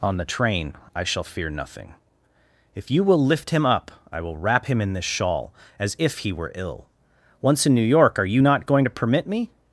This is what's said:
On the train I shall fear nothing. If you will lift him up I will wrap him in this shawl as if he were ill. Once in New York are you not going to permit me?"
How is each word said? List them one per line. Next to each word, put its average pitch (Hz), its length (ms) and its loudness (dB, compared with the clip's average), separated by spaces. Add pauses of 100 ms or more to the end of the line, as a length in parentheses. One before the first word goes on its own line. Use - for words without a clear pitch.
On 98 160 0
the 87 80 -4
train 90 480 -2 (220)
I 87 80 -4
shall 90 200 -4
fear 82 260 -6
nothing. 73 440 -10 (800)
If - 160 -12
you 160 140 2
will 185 200 4
lift 147 280 0
him 156 140 0
up 117 260 0 (200)
I 82 100 -8
will 82 160 -8
wrap 110 280 0
him 120 160 0
in 98 120 -2
this 92 120 -6
shawl 82 480 -4 (240)
as 101 220 -4
if 160 200 -2
he 104 120 -4
were 82 240 -8
ill. 85 320 -10 (540)
Once 143 240 2
in 139 100 4
New 117 60 4
York 131 360 4
are 98 80 0
you 110 180 2
not 139 260 4
going 139 180 4
to 123 60 -2
permit 120 360 0
me?" 220 240 -6 (220)